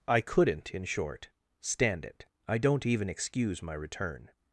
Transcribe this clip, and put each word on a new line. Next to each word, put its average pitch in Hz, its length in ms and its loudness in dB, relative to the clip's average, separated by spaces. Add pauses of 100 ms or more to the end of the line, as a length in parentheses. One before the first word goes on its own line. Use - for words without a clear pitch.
I 117 140 6
couldn't, 113 500 2
in 92 140 -6
short, 76 440 -4 (320)
stand 98 440 0
it. - 200 -16 (220)
I 113 120 0
don't 139 280 2
even 107 220 2
excuse 104 520 -2
my 80 140 -8
return. 76 560 -6 (220)